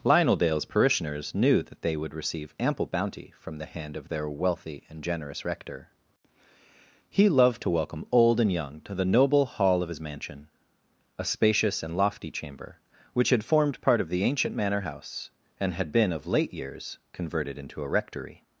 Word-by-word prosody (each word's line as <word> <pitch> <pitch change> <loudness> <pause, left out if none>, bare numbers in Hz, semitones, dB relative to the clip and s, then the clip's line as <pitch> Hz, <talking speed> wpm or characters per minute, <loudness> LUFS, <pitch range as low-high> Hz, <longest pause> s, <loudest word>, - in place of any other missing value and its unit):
Lionel - - +6
Dale's 80 -3 +1
parishioners 75 -1 +1
knew - - +5
that - - -16
they 85 -1 0
would 80 +1 -6
receive 75 -1 -5
ample - - 0
bounty - - -4
from 80 -1 -10
the 80 - -7
hand 75 -3 -9
of - - -10
their 75 -1 -3
wealthy 80 -1 -3
and 80 -1 -13
generous 80 -4 -5
rector. - - -7 1.2
He 205 +1 +5
loved 125 - +5
to - - -1
welcome 80 -2 -2
old 115 -1 +6
and 110 -4 +4
young 75 -3 -4
to 100 - -9
the 95 0 0
noble 135 +8 +5
hall 95 -7 +2
of 85 - -7
his 85 -2 -7
mansion, 75 -1 -9 0.7
a - - -4
spacious 110 -3 +2
and 80 +1 -6
lofty 100 +2 0
chamber, 70 -2 -10 0.3
which 125 0 +3
had 115 -5 +3
formed 150 -1 +2
part 120 - +4
of 85 - -6
the 90 +2 0
ancient 140 +4 +1
manor 100 0 0
house, 80 -7 -8 0.3
and 95 -3 -1
had 90 -4 -3
been 110 -2 +4
of 80 -4 -5
late - - +1
years 70 0 -8 0.2
converted 80 -5 -4
into 70 - -9
a - - -6
rectory. - - -3
85 Hz, 185 wpm, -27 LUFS, 75-110 Hz, 1.2 s, Lionel